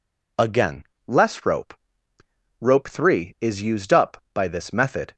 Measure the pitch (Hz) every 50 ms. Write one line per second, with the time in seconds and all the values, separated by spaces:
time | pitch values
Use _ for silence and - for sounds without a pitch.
0 | _ _ _ _ _ _ _ - 117 113 101 120 107 82 69 67 - _ _ _
1 | _ - 117 156 214 220 - - - 95 82 69 - _ - _ _ _ _ _
2 | _ _ _ _ _ _ _ _ _ _ _ _ 113 123 131 135 - - - -
3 | 143 190 156 92 85 95 - _ 117 113 104 98 104 110 113 104 98 98 170 160
4 | - - - - _ _ _ 104 98 90 80 87 - - - 107 135 131 - 87
5 | 69 - _